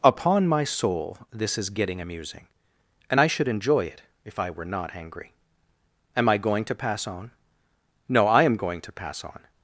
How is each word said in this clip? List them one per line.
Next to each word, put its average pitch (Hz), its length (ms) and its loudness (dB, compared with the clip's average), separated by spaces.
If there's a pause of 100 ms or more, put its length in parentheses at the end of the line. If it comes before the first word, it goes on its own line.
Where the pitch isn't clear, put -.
"Upon 180 440 4
my 151 160 2
soul 90 560 -4 (120)
this 107 260 -4
is 98 120 -4
getting 95 320 -4
amusing, 85 480 -12 (640)
and 131 100 6
I 143 60 6
should - 220 0
enjoy 110 380 2
it - 180 -12 (200)
if - 140 -12
I 90 140 -4
were 85 140 -10
not 90 300 -6
angry. 80 380 -14 (840)
Am 120 100 4
I 107 100 4
going 107 280 0
to 127 100 -6
pass 107 320 -6
on? 101 240 -10 (800)
No, 117 180 6
I 117 160 6
am 123 140 4
going 87 240 -4
to - 100 -16
pass 78 320 -10
on." - 240 -16 (160)